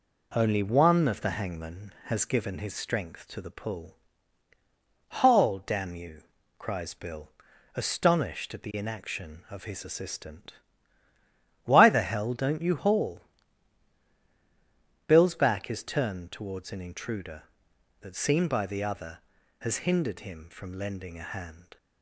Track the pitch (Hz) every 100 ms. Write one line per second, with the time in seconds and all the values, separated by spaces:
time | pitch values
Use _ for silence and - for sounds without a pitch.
0 | _ _ _ 117 113 104 98 123 165 175
1 | 147 101 101 98 95 82 80 87 104 -
2 | - 110 - 123 104 87 101 - - 110
3 | 85 78 - - 90 - 113 90 82 _
4 | _ _ _ _ _ _ _ _ _ _
5 | _ - 262 233 127 98 - 104 95 87
6 | 85 78 _ _ _ _ - 95 82 -
7 | 87 78 73 _ _ - _ - - -
8 | 175 170 101 - - 101 107 104 107 107
9 | - - 82 78 - 101 - 95 - -
10 | 95 - 80 76 - - _ _ _ _
11 | _ _ _ _ _ _ - 139 220 135
12 | 87 110 110 123 135 151 170 151 202 214
13 | 110 87 _ _ _ _ _ _ _ _
14 | _ _ _ _ _ _ _ _ _ _
15 | - 160 180 - 131 98 - 110 - 147
16 | 120 92 87 - 101 95 - 98 90 87
17 | - 107 82 78 - _ _ _ _ _
18 | 95 - - 151 175 123 95 101 101 101
19 | 82 82 _ _ _ _ 117 - 180 180
20 | 139 95 101 80 80 - 92 92 101 98
21 | 90 85 - 101 85 80 87 - _ _